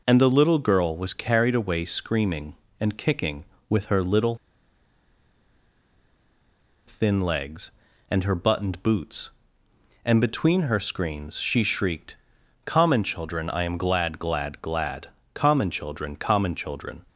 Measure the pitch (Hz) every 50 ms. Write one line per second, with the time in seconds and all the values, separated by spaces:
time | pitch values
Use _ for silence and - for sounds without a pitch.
0 | _ - 127 123 131 131 127 139 151 165 165 151 131 - 98 92 87 82 80 82
1 | 90 90 - - - - 117 113 117 123 120 120 104 95 85 85 85 - - -
2 | - - 113 110 107 98 82 76 73 76 - _ _ _ _ _ 110 107 104 -
3 | - 160 143 - - 78 73 73 - _ _ _ _ _ 110 104 - - 104 95
4 | 92 90 98 107 110 117 117 - _ _ _ _ _ _ _ _ _ _ _ _
5 | _ _ _ _ _ _ _ _ _ _ _ _ _ _ _ _ _ _ _ _
6 | _ _ _ _ _ _ _ _ _ _ _ _ _ _ _ _ _ - - _
7 | 113 104 101 98 92 87 80 73 71 71 78 82 - - _ _ _ _ _ _
8 | _ _ - 95 90 98 95 87 - 113 107 - 104 98 90 - _ 110 110 92
9 | 73 - - - - - _ _ _ _ _ _ _ _ _ _ _ _ _ _
10 | _ 117 117 113 120 113 - - - 160 175 185 165 127 113 101 - - - -
11 | 90 80 76 73 73 73 - - - - - 120 107 - - - 104 90 85 -
12 | _ - - _ _ _ _ _ _ _ _ _ _ - - 160 170 165 147 113
13 | 101 - - - 82 82 87 82 80 82 - 85 87 87 87 85 92 90 92 90
14 | 85 82 80 - - 82 82 73 71 73 71 - - 80 80 80 78 73 67 67
15 | - - _ _ _ _ _ - - 147 151 139 104 90 - - - 73 76 76
16 | 76 73 73 - - - 107 101 101 90 80 - - 78 73 69 - - - 76
17 | - _ _